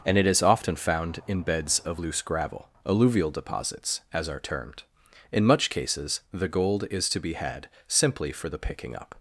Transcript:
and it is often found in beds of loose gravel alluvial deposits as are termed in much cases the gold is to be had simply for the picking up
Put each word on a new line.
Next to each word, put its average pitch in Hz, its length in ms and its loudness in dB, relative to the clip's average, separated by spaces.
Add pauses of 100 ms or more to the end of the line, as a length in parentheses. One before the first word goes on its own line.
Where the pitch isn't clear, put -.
and 95 120 4
it 98 80 6
is 95 160 6
often 95 340 6
found 82 520 -2
in 92 160 -2
beds 80 360 0
of 85 220 -4
loose 82 240 -4
gravel - 460 -4 (180)
alluvial 104 460 4
deposits - 680 -6 (120)
as 80 160 -2
are 71 100 -6
termed - 440 -8 (500)
in 107 120 4
much 131 240 6
cases - 520 -4 (120)
the 92 160 -2
gold 98 420 0
is 95 200 -2
to 101 80 -2
be 82 140 -4
had 71 340 -6 (200)
simply 104 440 0
for - 180 -8
the - 100 -6
picking - 360 -8
up - 260 -14